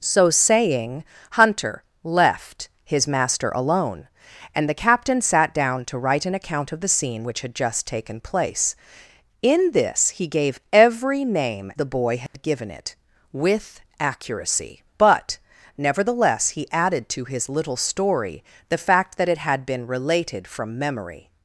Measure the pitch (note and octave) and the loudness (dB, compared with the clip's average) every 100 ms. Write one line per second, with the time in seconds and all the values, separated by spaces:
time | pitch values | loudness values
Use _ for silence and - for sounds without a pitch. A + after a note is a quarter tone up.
0 | - G3+ F3 - - A3 A3 B2+ A2+ C#3 | 2 4 4 4 4 4 4 0 -4 -10
1 | - - - - A3 G#3 A#2 - _ _ | -14 -20 -6 4 4 4 -6 -8 _ _
2 | E3 F3 D#3 F#2 - - - _ - D3 | -2 4 4 4 -12 -16 -18 _ -2 -2
3 | C3+ C3+ B2+ - A#2 - C3 F3+ C#3+ E2+ | 0 0 0 0 -2 -2 0 0 0 -6
4 | C#2 _ - - - D3 D3+ D3+ A3+ A#3+ | -14 _ -20 -20 -8 -4 -2 0 2 2
5 | - B3+ - E3+ D#3+ D3+ C3+ B2+ A#2+ B2+ | 2 0 2 2 2 0 0 -2 -6 -4
6 | C3 D3 F#3 F#3 - D3+ C#3 D#3+ F#3 - | 0 0 0 -6 -4 -4 -4 -6 -2 -2
7 | C#3 A2+ A#2 A2+ - - A#2+ - - A#2 | -2 -6 -6 -6 -8 -4 -2 -2 -6 -8
8 | - A2 - F#3 C#3 - - - - - | -6 -12 -4 -2 -2 -2 -4 -4 -20 -20
9 | - _ _ _ A#3+ E4 F#4 G#3 G2+ - | -20 _ _ _ 2 4 4 2 0 0
10 | - - E3+ D#3 C#3+ - _ G#3 A#3 A3+ | -2 -2 -4 0 -2 -4 _ 6 6 4
11 | C4 C#4 C4+ F#3 B2+ G2+ G2 - C#3 B2+ | -4 -2 0 0 -2 -4 -10 -6 -4 0
12 | A#2+ B2 C3 - D#3 C3+ A2 D#2+ - - | 0 -2 -8 -8 -4 -4 -6 -12 -16 -18
13 | _ _ _ C3+ E3+ G#3+ - - - _ | _ _ _ -2 0 0 -4 -20 -20 _
14 | D3 B2 - G#2+ D#2+ - C#2+ - _ _ | -4 -4 -8 -8 -4 -4 -6 -16 _ _
15 | G#3+ - - - _ _ - - C#3+ C#3+ | 6 6 0 -12 _ _ -20 -2 0 2
16 | G3+ A#3+ G3 A2 - - C#3+ E3 F3+ D#3 | 0 2 2 2 -2 -4 -4 0 0 0
17 | G#2+ - B2 C3 - C#3+ D#3 B2+ - - | -4 -10 -6 -6 -4 -4 -4 -4 -4 -2
18 | G3 D#3 G2+ D2 _ - _ - - F#3 | 0 0 -4 -10 _ -20 _ -4 4 2
19 | F#3 - F3+ D#3+ D3 C3+ C3 B2+ A#2+ B2+ | 2 -2 -2 0 0 -2 -2 -6 -4 -4
20 | C#3 E3+ E3 G2+ F2+ - A2 A#2 C#3+ B2+ | 0 0 0 -10 -10 -8 -8 -4 -4 -4
21 | F2 D#2 _ _ | -8 -14 _ _